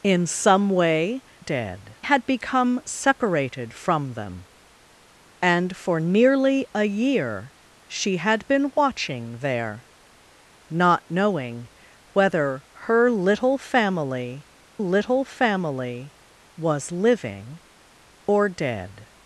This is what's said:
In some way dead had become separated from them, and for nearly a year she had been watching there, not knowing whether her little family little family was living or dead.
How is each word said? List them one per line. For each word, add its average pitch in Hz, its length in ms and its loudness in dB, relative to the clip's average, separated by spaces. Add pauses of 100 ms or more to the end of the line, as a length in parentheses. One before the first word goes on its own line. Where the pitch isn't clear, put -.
In 180 220 4
some 196 440 2
way 180 540 0 (140)
dead 101 640 -8
had 277 240 2
become 254 600 0
separated 143 880 -2
from 143 400 -2
them, 92 320 -10 (960)
and 180 340 2
for 170 240 -2
nearly 262 760 4
a 208 100 0
year 196 720 -2 (340)
she 190 300 -4
had 214 280 -2
been 277 300 0
watching 123 640 -2
there, 117 480 -4 (840)
not 170 400 4
knowing 143 580 -2 (440)
whether 151 600 2
her 233 380 2
little 220 480 2
family 143 880 -2 (300)
little 208 480 0
family 143 880 -4 (420)
was 156 360 -2
living 160 680 -2 (680)
or 208 220 2
dead. 107 580 -6 (180)